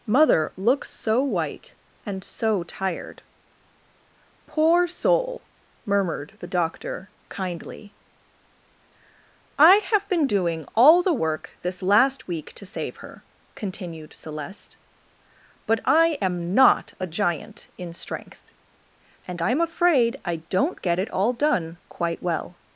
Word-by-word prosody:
Mother 240 - +4
looks 240 +9 +1
so 225 +3 +1
white 280 - -3 0.3
and 190 -2 -4
so 215 -6 0
tired." 190 +2 -5 1.2
"Poor 335 +3 +3
soul!" - - 0 0.3
murmured 195 -8 -2
the 175 - -8
Doctor, 180 +2 -3 0.2
kindly. 190 +2 -7 1.6
"I 330 +7 +9
have 410 0 0
been 340 -6 +2
doing 170 - -1
all 310 +10 +7
the 355 -2 +1
work 160 - -3
this 180 +1 0
last 220 +8 +3
week 165 -4 -6
to 200 - -7
save - - -3
her," - - -13 0.3
continued 175 -6 -6
Celeste. 155 +5 -7 0.9
"But 225 0 +1
I 325 -1 +4
am 180 -1 -2
not 265 +2 +5
a 185 - -3
giant 180 +3 -3
in 175 -2 -7
strength, 170 - -7 0.7
and 175 -2 -5
I'm 250 - +1
afraid 330 -8 +2
I 170 -2 -2
don't 185 - -1
get 175 -1 +1
it 190 - -2
all 210 +6 +1
done 175 - 0
quite 170 -1 -3
well." 175 0 -4
200 Hz, 125 wpm, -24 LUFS, 175-280 Hz, 1.6 s, I